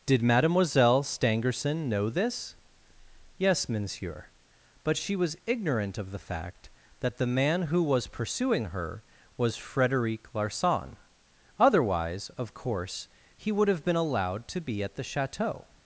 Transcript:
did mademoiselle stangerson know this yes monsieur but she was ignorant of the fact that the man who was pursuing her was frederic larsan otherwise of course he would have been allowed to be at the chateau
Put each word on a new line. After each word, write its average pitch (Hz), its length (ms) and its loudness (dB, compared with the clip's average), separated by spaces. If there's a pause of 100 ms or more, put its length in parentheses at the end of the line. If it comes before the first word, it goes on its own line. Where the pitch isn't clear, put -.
did 127 180 4
mademoiselle 135 800 6
stangerson 127 840 0
know 104 220 0
this 196 460 -4 (840)
yes 185 320 2
monsieur 98 560 -4 (580)
but 156 140 0
she - 180 -4
was 170 300 -2
ignorant 143 520 -2
of 95 140 -8
the 98 80 -8
fact 85 500 -10 (320)
that 123 160 -2
the 127 100 0
man 143 360 0
who 170 200 0
was 135 240 0
pursuing 170 580 -2
her 87 380 -6 (340)
was 120 200 0
frederic 123 760 -2
larsan 110 640 -2 (600)
otherwise 98 760 4
of 120 160 -6
course 92 540 -6 (300)
he - 140 -4
would 208 160 2
have 180 180 0
been 175 100 2
allowed 117 540 -2
to 180 120 -6
be 107 220 -4
at 98 120 -6
the 135 80 -6
chateau 147 640 -6 (200)